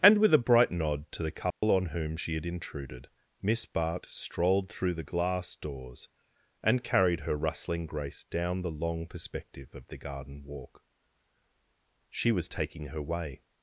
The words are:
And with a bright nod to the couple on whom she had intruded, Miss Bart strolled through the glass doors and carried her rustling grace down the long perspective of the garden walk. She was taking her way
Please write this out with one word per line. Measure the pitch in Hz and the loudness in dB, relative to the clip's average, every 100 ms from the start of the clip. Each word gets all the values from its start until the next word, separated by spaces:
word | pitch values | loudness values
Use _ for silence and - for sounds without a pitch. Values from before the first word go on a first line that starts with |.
And | 208 214 | 8 8
with | 208 | 6
a | 156 | 6
bright | 120 120 123 | 8 6 6
nod | 87 78 76 76 | 2 2 0 -4
to | - | -4
the | 78 | -4
couple | - 90 - 107 | -2 -4 0 2
on | 95 80 | 4 2
whom | 82 78 | -2 -2
she | 80 - | -2 -2
had | 80 | -2
intruded, | 85 85 - 73 69 64 65 _ _ _ | -2 -6 -6 -8 -8 -10 -14 _ _ _
Miss | 95 113 | 0 0
Bart | - 87 80 87 | 0 -2 0 -2
strolled | - - - - 87 98 95 | -8 -10 -8 0 4 4 0
through | - 92 | -2 -2
the | 82 | 0
glass | 78 85 90 92 - - | -2 0 0 -2 -4 -8
doors | 78 67 64 64 - _ _ _ _ _ | -8 -6 -10 -12 -18 _ _ _ _ _
and | - 123 | 0 0
carried | - 113 92 82 | 2 2 4 2
her | 78 | -2
rustling | 76 78 - - 85 | 0 0 -2 -4 -4
grace | 80 76 71 - | -2 -4 -4 -8
down | - 87 87 92 | -6 -2 0 -2
the | 87 | -2
long | 78 82 82 82 | -2 -2 -2 -4
perspective | 78 - 73 - 71 67 | -8 -6 -8 -8 -14 -12
of | 71 65 | -14 -12
the | 71 | -10
garden | 71 69 69 71 | -8 -8 -8 -10
walk. | 69 71 64 - _ _ _ _ _ _ _ _ _ _ _ _ _ | -10 -10 -10 -18 _ _ _ _ _ _ _ _ _ _ _ _ _
She | - 120 | 0 2
was | 104 - | 2 0
taking | - 78 78 73 | -2 -2 -4 -6
her | 76 | -6
way | 73 85 80 - _ _ | -2 -2 -4 -8 _ _